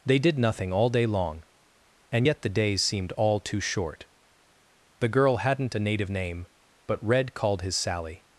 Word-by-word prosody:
They 135 0 +5
did 160 -1 +3
nothing 110 -5 0
all 115 +6 +4
day 120 -1 +3
long 90 -7 -2 0.7
and 120 +4 +3
yet 150 +1 +3
the 115 - -2
days 100 -2 +1
seemed 95 -3 0
all 105 -2 +2
too 105 +2 -5
short. - - -4 0.9
The 120 - +1
girl 135 +1 +4
hadn't 135 -2 -1
a - - -1
native 105 -1 -1
name, 90 -2 -5 0.4
but - - -3
Red 125 +3 +1
called 100 -4 -1
his 95 -2 -3
Sally. 85 0 -3
105 Hz, 180 wpm, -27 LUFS, 95-125 Hz, 0.9 s, They